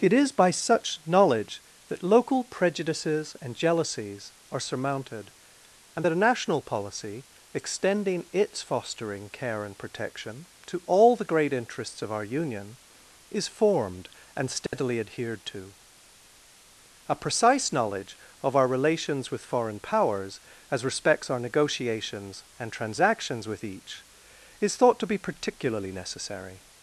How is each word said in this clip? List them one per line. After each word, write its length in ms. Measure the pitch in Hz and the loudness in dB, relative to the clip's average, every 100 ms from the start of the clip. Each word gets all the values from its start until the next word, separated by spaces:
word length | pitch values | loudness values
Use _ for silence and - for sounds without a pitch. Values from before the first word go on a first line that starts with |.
It 100 | 180 | 6
is 200 | 240 285 | 6 4
by 180 | - 185 | 4 4
such 500 | - - 233 - - | 4 2 2 2 -8
knowledge 560 | 160 180 190 113 101 - - - - | 2 6 6 4 0 -10 -18 -20 -10
that 140 | - | -6
local 400 | 175 226 247 262 | 4 4 6 0
prejudices 920 | 240 - 175 - 160 156 160 156 156 - | -2 0 0 0 -4 -4 -2 -2 -4 -10
and 160 | 127 | -10
jealousies 760 | 117 165 170 151 - 104 101 - - - | 0 2 2 0 -4 -8 -10 -14 -20 -8
are 80 | 135 | -6
surmounted, 720 | - 131 139 139 131 110 101 - - - - - - | -4 -2 -2 -2 -6 -12 -14 -20 -20 -20 -20 -20 -12
and 100 | - | -2
that 100 | 170 | 0
a 140 | 160 220 | 4 4
national 340 | 240 - 156 | 2 0 -2
policy 640 | - 113 101 - 107 107 - - - | 0 -4 -4 -10 -10 -12 -14 -20 -10
extending 720 | 151 - - 185 208 196 175 - | -8 -6 0 0 2 0 -2 -2
its 320 | 180 208 - | 0 0 -2
fostering 680 | - 127 - - 110 101 104 | -4 -4 -4 -8 -8 -8 -10
care 340 | - 127 107 | -8 -4 -4
and 120 | 104 98 | -6 -10
protection 680 | 113 - 110 - 113 113 175 - - | -12 -8 -8 -8 -12 -14 -18 -20 -10
to 140 | 175 - | -8 2
all 300 | 185 233 240 | 8 8 8
the 80 | |
great 280 | 196 160 147 | 2 2 2
interests 480 | 131 117 - 113 - | 0 -4 -10 -10 -8
of 120 | 104 | -6
our 100 | 107 | -6
Union, 540 | 104 135 165 104 101 120 - - - - - | -4 -4 -4 -6 -10 -18 -20 -20 -20 -20 -8
is 160 | 208 - | -6 -6
formed 600 | - 214 175 101 90 - - - - | 2 4 4 0 -6 -14 -20 -12 -6
and 140 | 131 | -4
steadily 480 | - - 135 131 117 | -4 -6 -4 -2 -2
adhered 440 | 107 - 117 110 - | -4 -6 -6 -6 -10
to. 260 | 101 95 98 - - - - - - - - - - - - - | -12 -14 -20 -20 -20 -20 -20 -20 -20 -20 -20 -20 -20 -20 -18 -4
A 60 | |
precise 580 | 143 156 - 240 269 - | -4 -2 4 6 6 2
knowledge 460 | 143 110 98 98 - - - | 0 0 -2 -8 -16 -20 -4
of 120 | 139 | 2
our 120 | 131 127 | 4 4
relations 640 | 131 147 165 - 139 123 | 4 2 0 -2 -4 -4
with 100 | 123 | -8
foreign 380 | - 123 113 104 | -4 -2 -2 -6
powers 600 | - 220 165 98 95 - - - - | -2 2 2 0 -6 -12 -20 -20 -6
as 140 | 135 | -2
respects 460 | 127 - 165 151 - | -2 0 2 2 0
our 80 | 127 | -4
negotiations 1040 | 120 151 147 - 123 110 - 110 98 98 - - | 0 2 2 0 -2 -2 -4 -8 -10 -14 -20 -12
and 120 | 113 | -10
transactions 760 | - 113 107 190 - - 120 107 | -6 -6 2 2 2 -4 -6 -6
with 160 | 101 | -8
each 400 | 107 95 - - - - - - - - | -8 -12 -14 -18 -18 -20 -20 -20 -20 -4
is 160 | 208 - | -2 6
thought 220 | 247 - | 6 6
to 60 | 185 | -2
be 100 | 202 | -4
particularly 720 | - - - - 135 110 98 | -4 -6 -8 -4 -2 -2 -4
necessary. 680 | 95 90 90 - 98 95 95 - - | -8 -10 -10 -10 -10 -10 -16 -20 -20